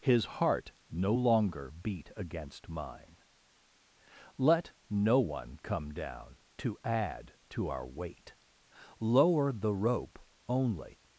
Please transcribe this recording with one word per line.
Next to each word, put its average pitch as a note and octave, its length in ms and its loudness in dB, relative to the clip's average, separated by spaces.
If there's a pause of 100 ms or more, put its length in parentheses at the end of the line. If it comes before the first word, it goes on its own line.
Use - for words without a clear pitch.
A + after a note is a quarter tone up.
His A#2+ 240 4
heart - 460 0 (180)
no F#2+ 240 0
longer A2 600 2
beat E2+ 460 -6
against D#2+ 520 -8
mine. C2 480 -8 (1200)
Let D#3+ 340 2 (180)
no G#2 300 4
one C#2 420 -4
come D2+ 320 -4
down, B1+ 420 -8 (220)
to A2 260 -4
add G2 500 -2 (160)
to F#2+ 180 -2
our C2 200 -4
weight. E2+ 480 -10 (640)
Lower C#3 540 4
the G#2+ 200 0
rope G2+ 460 0 (300)
only.' B2 500 0 (200)